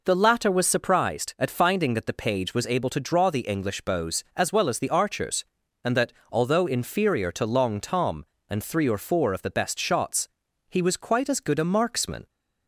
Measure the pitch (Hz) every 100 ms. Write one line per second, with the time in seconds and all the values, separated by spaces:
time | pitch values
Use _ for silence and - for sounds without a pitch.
0 | - 180 208 233 214 185 175 175 - 180
1 | 113 76 - - 127 - 175 190 143 110
2 | - - 120 101 92 123 117 123 123 151
3 | 127 170 190 143 107 98 95 - - 90
4 | 82 - - - 175 214 165 113 135 160
5 | 202 - 76 - - _ _ _ 123 123
6 | 117 _ _ 120 123 165 175 127 120 -
7 | 208 147 90 - 110 123 123 104 - 185
8 | 139 78 - _ _ 107 - 165 139 104
9 | - 170 123 95 98 120 98 - - 175
10 | 110 - - _ _ _ _ 185 175 175
11 | - 233 269 269 - 147 170 208 233 -
12 | - 62 - _ _ _